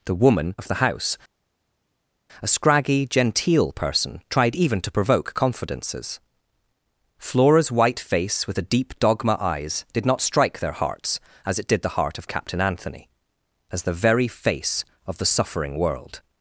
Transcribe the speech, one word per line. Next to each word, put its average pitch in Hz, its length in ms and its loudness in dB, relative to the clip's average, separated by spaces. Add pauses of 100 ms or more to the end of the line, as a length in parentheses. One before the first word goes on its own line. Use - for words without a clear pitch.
The 92 100 -2
woman 92 420 4
of - 100 -14
the 92 140 -2
house, 110 340 -2 (1300)
a - 60 -6
scraggy, 139 600 2
genteel 123 680 2
person, - 560 -4
tried 120 260 2
even 127 280 2
to - 80 -8
provoke 107 420 0
confidences. - 880 -6 (960)
Flora's 143 540 4
white 117 260 2
face - 480 -2
with 101 100 -4
the 95 80 -2
deep 120 380 0
dogma 110 400 2
eyes 76 540 -4
did 113 140 -2
not 127 140 0
strike - 380 0
their 78 120 -2
hearts - 480 -4 (260)
as 98 140 -2
it 101 80 -8
did 98 160 2
the - 140 -2
heart 73 200 -2
of - 100 -14
Captain - 340 -6
Anthony, - 480 -4 (600)
as 90 120 -6
the 90 100 -2
very 113 340 2
face - 580 -4 (200)
of 95 140 -8
the 95 60 -2
suffering 76 520 -2
world. 78 440 -4 (200)